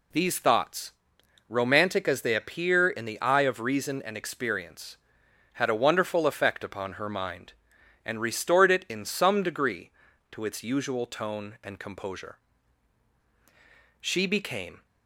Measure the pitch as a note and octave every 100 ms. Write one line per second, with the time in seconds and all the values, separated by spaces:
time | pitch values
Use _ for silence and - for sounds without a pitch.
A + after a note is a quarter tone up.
0 | _ D3+ F3+ - C#3 A2+ - - - _
1 | _ _ _ _ _ A#2 B2 C#3 F#3 G3
2 | F3 C3 B2 A2 - - F3 F3+ F3+ -
3 | A2+ G#2+ B2 C#3 C#3 A#2 A#2 C#3 C3+ C3+
4 | A2 G#2+ - - A#2+ G2+ E2 D2+ - -
5 | _ _ _ _ _ - A#2 A2 C3+ F3
6 | F3 F3 D3+ - C3 - G2+ G2+ F#2+ F2+
7 | G#2 G#2 F#2 F2+ F#2 _ _ _ - _
8 | - A2+ A2+ - - F3 F#3 F#3 - A2
9 | G2+ - F#3 G#3 F3+ D3 C3+ F2 - _
10 | _ _ _ - G#2+ - A2 C#3 C3+ B2+
11 | A#2+ - A2 G#2+ G#2 A2+ G2+ G2+ G#2 F#2
12 | G2+ F#2 - - _ _ _ _ _ _
13 | _ _ _ _ _ _ _ - _ _
14 | - F3 F#3+ G3+ - A2 F2 E2+ _ _